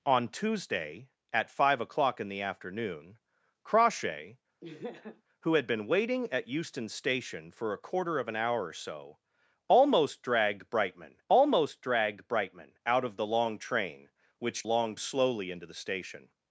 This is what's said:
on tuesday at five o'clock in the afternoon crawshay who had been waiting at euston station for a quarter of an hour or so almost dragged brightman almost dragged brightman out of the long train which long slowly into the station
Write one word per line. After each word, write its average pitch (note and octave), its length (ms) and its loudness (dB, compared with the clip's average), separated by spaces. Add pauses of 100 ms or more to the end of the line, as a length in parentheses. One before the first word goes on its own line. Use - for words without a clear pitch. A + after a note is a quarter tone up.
on B2 240 4
tuesday A#2 800 -4 (200)
at A2 200 0
five C#3 280 2
o'clock B2 400 0
in G#2+ 80 -6
the G2 140 -6
afternoon F#2+ 760 -6 (440)
crawshay A2 760 0 (1040)
who E3 140 0
had C#3 120 4
been G#2+ 220 -2
waiting A#3 420 0
at B2+ 180 -4
euston B2+ 420 -6
station G2+ 600 -6
for A2 220 -4
a G2 60 -4
quarter E3+ 400 -2
of A#2 100 -2
an A2 80 -6
hour A2+ 300 0
or D#2+ 80 -10
so D2 440 -12 (520)
almost G#3+ 520 6
dragged G#2 480 0
brightman F2 600 -2
almost A3+ 500 4
dragged G#2+ 460 0
brightman F2+ 580 -4
out B2 180 2
of G#2 140 -6
the A2 80 0
long A2+ 320 0
train E2 520 -4 (280)
which A#2+ 260 -4
long A2+ 320 0
slowly A#2+ 560 -2
into F2 160 -12
the E2 60 -18
station F2 560 -8 (220)